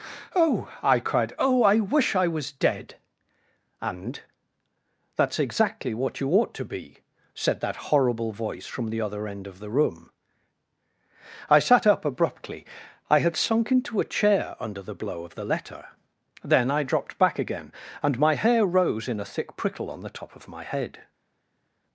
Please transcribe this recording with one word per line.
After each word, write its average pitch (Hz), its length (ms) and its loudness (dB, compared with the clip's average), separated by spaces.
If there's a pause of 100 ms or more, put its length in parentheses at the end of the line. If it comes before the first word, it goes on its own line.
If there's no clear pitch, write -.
(320)
"Oh," 294 380 2 (100)
I 131 180 4
cried. 117 380 0
"Oh, 254 240 2
I 214 180 6
wish 220 360 0
I 190 120 4
was 160 240 -2
dead!" 117 440 -2 (840)
And: 92 420 -6 (960)
"That's 143 200 0
exactly 139 560 0
what 123 280 -4
you 135 80 0
ought 196 240 2
to 131 100 -8
be!" 87 360 -10 (340)
said - 260 -2
that - 320 -6
horrible 120 400 2
voice 104 340 -6
from 113 260 -4
the 113 100 -2
other 104 260 -4
end 101 180 -8
of 92 140 -12
the 104 100 -8
room. 117 400 0 (1400)
I 151 100 8
sat 240 260 6
up 202 200 4
abruptly 127 600 -2 (460)
I 151 100 6
had 160 160 2
sunk 226 360 0
into 247 260 2
a 170 120 -2
chair 175 500 2
under 101 220 -6
the 98 120 -8
blow 87 300 -6
of 87 100 -14
the 107 100 -6
letter 117 440 -6 (560)
then 131 260 4
I 147 140 0
dropped 139 340 -4
back 175 220 2
again 95 320 -6 (280)
and 139 180 0
my 151 180 2
hair 226 300 2
rose 170 420 0
in 113 100 -2
a 101 140 -6
thick - 240 -6
prickle 104 340 -4
on 82 120 -10
the 104 80 -8
top - 260 -14
of - 100 -18
my 82 160 -12
head. - 440 -6 (880)